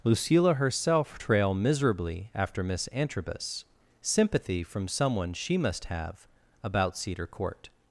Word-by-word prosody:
Lucilla 165 +10 +5
herself 145 +3 +1
trail 100 -4 +3
miserably 100 - +1
after 95 0 -2
Miss 90 -1 -3
Antrobus. 140 -1 -4 0.4
Sympathy 95 - +2
from 95 +3 -6
someone 95 -6 0
she 175 - -1
must 125 - -2
have 80 -2 -8 0.4
about 95 -2 0
Cedar 90 -3 -5
Court. - - -8
100 Hz, 120 wpm, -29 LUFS, 90-140 Hz, 0.4 s, Lucilla